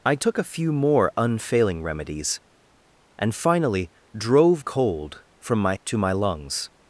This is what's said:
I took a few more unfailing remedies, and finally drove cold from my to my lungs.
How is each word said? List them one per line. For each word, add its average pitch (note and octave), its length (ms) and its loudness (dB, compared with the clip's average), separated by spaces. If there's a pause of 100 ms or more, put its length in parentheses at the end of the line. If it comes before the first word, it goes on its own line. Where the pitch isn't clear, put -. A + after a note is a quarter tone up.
I C#3+ 120 2
took A3+ 240 -2
a G3+ 40 -4
few E3 300 -4
more C#3+ 420 4
unfailing A2+ 680 0
remedies, D2+ 580 -6 (760)
and G#2 160 -2
finally C#3 560 0 (280)
drove C#3+ 480 4
cold F2 640 -4 (160)
from A#2 200 -2
my F#2+ 140 2 (100)
to - 120 -6
my G2 140 2
lungs. F#2 600 -4 (200)